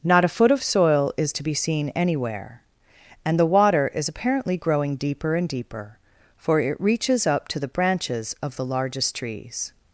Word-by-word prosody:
Not 180 Hz, +1 st, +6 dB
a -, -, +2 dB
foot 230 Hz, +8 st, +5 dB
of 280 Hz, -2 st, +2 dB
soil 155 Hz, -9 st, +3 dB
is 155 Hz, -2 st, -1 dB
to 145 Hz, -, -5 dB
be 155 Hz, 0 st, -2 dB
seen 150 Hz, 0 st, -1 dB
anywhere, 135 Hz, -, -3 dB, 0.6 s
and 160 Hz, +2 st, 0 dB
the 170 Hz, -, +6 dB
water 175 Hz, -5 st, +4 dB
is 155 Hz, -, -2 dB
apparently 230 Hz, -, -2 dB
growing 145 Hz, -3 st, 0 dB
deeper 145 Hz, +4 st, -3 dB
and 175 Hz, +1 st, 0 dB
deeper, 115 Hz, -5 st, -9 dB, 0.4 s
for 160 Hz, -1 st, +1 dB
it 150 Hz, +1 st, -2 dB
reaches 230 Hz, +2 st, +2 dB
up 145 Hz, -2 st, 0 dB
to 155 Hz, -, -4 dB
the 140 Hz, -, -4 dB
branches 145 Hz, -9 st, -1 dB
of 145 Hz, -3 st, -6 dB
the 130 Hz, -, -5 dB
largest 130 Hz, 0 st, -2 dB
trees. 120 Hz, -1 st, -7 dB
155 Hz, 180 wpm, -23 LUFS, 135-180 Hz, 0.6 s, Not